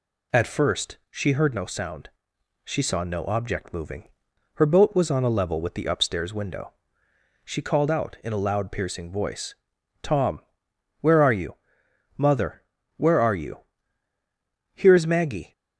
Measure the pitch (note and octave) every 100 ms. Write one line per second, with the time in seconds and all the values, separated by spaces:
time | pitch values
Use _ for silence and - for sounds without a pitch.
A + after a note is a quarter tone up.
0 | _ _ _ B2 A2+ - C#3+ F#2+ - -
1 | _ - C#3+ C3+ D3+ A2+ F#2 - F2 D#2+
2 | - _ _ _ _ _ - - C3+ F2
3 | F2+ F2 - A2 A#2 F2+ - E2+ D2 C#2+
4 | - _ _ _ _ - D3+ F3 G#3 F3+
5 | E3 C3+ B2+ A2 F2+ D#2+ F2 - D#2 F2+
6 | - F2 F2 G#2+ G2+ G1+ - _ _ _
7 | _ _ _ _ - - - D3+ D3 D#3+
8 | - - A2+ G#2+ G2+ G#2 G2 - F#2 -
9 | E2+ G2 E2 - - - _ _ _ _
10 | - D3 A#2+ D#2 _ _ _ _ _ _
11 | D3+ D#3+ C#3+ G#2 D#2 - _ _ _ _
12 | _ - C#3+ C3 E2 - _ _ _ -
13 | D#3 D#3+ A#2 F#2+ C#2+ - _ _ _ _
14 | _ _ _ _ _ _ _ - G3 F3+
15 | D#3+ E3+ D#3+ G2+ D#2 _ _